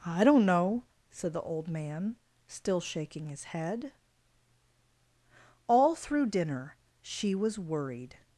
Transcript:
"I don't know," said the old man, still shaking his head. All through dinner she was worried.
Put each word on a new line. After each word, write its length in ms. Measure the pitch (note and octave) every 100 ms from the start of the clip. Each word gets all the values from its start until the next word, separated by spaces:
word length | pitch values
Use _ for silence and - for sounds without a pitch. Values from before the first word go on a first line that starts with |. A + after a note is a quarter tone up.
"I 180 | E3+ E3+
don't 220 | A#3+ D4
know," 400 | G3 F3 F3+ A#3+ - _ _
said 220 | - F3+
the 80 | D#3+
old 260 | - D#3+ E3
man, 480 | D#3+ D3+ D3+ G3+ A#3+ _ _ _
still 340 | - - F3+
shaking 460 | - E3 D3+ D3+ D3+
his 180 | C#3+
head. 460 | - E3 D#3+ A3+ C4+ _ _ _ _ _ _ _ _ _ _ _ _ _ _ - - _ -
All 280 | A#3+ D4
through 320 | E4 - D4 B3+
dinner 500 | F#3+ D#3+ C3 C3+ - _ _
she 340 | - - G#3
was 240 | F#3+ A3 G#3
worried. 580 | E3 D#3 C3+ B2 B2+ - _